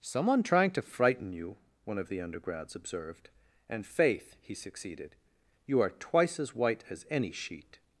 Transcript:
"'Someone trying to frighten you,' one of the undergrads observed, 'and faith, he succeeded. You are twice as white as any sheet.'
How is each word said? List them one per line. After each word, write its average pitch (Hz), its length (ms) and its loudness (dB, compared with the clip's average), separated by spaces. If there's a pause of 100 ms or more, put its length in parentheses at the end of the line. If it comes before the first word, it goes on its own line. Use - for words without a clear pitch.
"'Someone 233 380 2
trying 185 300 4
to 151 100 0
frighten 123 500 2
you,' 85 260 -8 (280)
one 104 140 -4
of 90 100 -6
the 95 100 -4
undergrads 85 560 -8
observed, 85 540 -10 (400)
'and 110 160 -6
faith, - 560 2
he - 140 -10
succeeded. 80 600 -12 (520)
You 135 120 4
are 101 120 4
twice - 480 2
as 143 160 -6
white 117 340 0
as - 220 -10
any 127 200 0
sheet.' - 460 -12 (240)